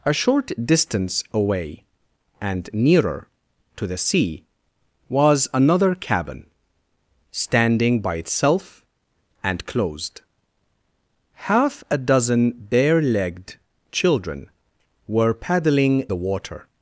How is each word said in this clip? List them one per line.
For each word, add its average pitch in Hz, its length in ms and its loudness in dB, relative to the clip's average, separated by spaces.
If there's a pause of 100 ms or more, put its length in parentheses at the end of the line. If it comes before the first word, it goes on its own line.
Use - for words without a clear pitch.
A 147 100 0
short 262 380 0 (140)
distance 117 580 0 (100)
away 98 500 -2 (560)
and 95 340 -4
nearer 113 540 2 (480)
to - 100 -6
the 90 120 -6
sea 98 460 -2 (680)
was 143 440 2
another 175 400 2
cabin, 82 540 -4 (840)
standing 117 720 0
by 92 140 -4
itself - 680 -2 (600)
and 95 220 -4
closed. 85 560 -6 (1120)
Half 247 560 0
a 143 80 0
dozen 123 540 2
bare 135 500 0
legged 95 540 -2 (360)
children 90 540 -2 (600)
were 113 260 2
paddling 139 760 0
the 95 80 -2
water. 90 520 -6 (140)